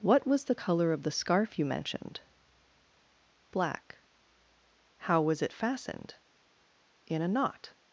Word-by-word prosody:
"What 235 Hz, +7 st, +6 dB
was 280 Hz, +1 st, +3 dB
the 250 Hz, -, +2 dB
color 170 Hz, -7 st, +2 dB
of 150 Hz, -3 st, -4 dB
the 155 Hz, -, -1 dB
scarf 185 Hz, +6 st, +1 dB
you 155 Hz, -, +3 dB
mentioned?" -, -, -5 dB, 1.3 s
"Black." -, -, -3 dB, 1.0 s
"How 165 Hz, -1 st, +3 dB
was 155 Hz, 0 st, +1 dB
it -, -, 0 dB
fastened? 245 Hz, +3 st, -5 dB, 0.9 s
In 160 Hz, 0 st, -1 dB
a 170 Hz, -, 0 dB
knot?" 260 Hz, +9 st, -1 dB
180 Hz, 130 wpm, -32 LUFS, 160-245 Hz, 1.3 s, What